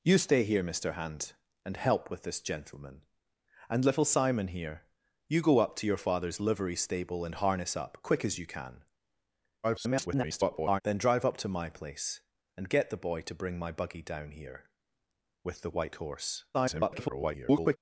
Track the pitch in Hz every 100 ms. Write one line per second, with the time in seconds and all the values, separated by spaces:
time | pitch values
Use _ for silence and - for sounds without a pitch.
0 | 151 185 - 135 104 101 87 82 82 78
1 | 80 76 - - _ _ - 95 131 107
2 | - 90 90 - - 78 73 71 69 67
3 | _ _ _ _ _ _ - 117 131 135
4 | 151 139 131 120 95 87 80 78 _ _
5 | _ _ _ 160 160 127 107 - 104 98
6 | 101 90 87 - 104 101 92 87 - 90
7 | 87 87 85 85 98 95 87 85 67 -
8 | - 156 110 - 82 - 64 65 _ _
9 | _ _ _ _ _ _ 113 113 117 131
10 | - 135 98 - 98 - 80 98 107 101
11 | 120 120 127 - 104 90 82 - 76 71
12 | - - _ _ _ - 95 143 - 95
13 | 87 82 - 82 92 87 85 80 90 -
14 | 80 80 76 73 67 65 _ _ _ _
15 | _ _ _ _ 90 - 85 87 78 -
16 | 78 67 - - - 139 127 80 98 -
17 | - 67 78 76 117 151 160 143